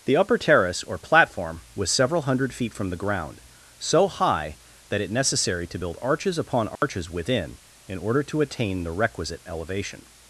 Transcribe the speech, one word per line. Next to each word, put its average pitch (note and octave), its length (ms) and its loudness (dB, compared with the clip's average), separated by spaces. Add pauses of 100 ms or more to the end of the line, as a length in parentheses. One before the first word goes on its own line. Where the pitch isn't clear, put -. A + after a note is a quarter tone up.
The C3 120 4
upper G3+ 200 4
terrace, G#2 460 4
or F#2+ 140 -6
platform, F2 640 2 (140)
was G2 160 -2
several D3 320 2
hundred C3 320 0
feet A#2 200 -4
from G2 160 -4
the F2+ 80 -4
ground; F2 440 -4 (360)
so F3 300 4
high, F2+ 500 0 (300)
that G#2 140 -2
it F#2 100 -4
necessary A2 560 0
to G2 120 -8
build E2+ 260 -6
arches E3 360 -2
upon A#2 300 0
arches F#2 420 -4
within, F2 480 -2 (300)
in F#2+ 100 -8
order A2+ 260 0
to D3+ 180 -2
attain G2 420 -2
the E2 80 -4
requisite E2+ 540 -2
elevation. F2+ 600 -6 (240)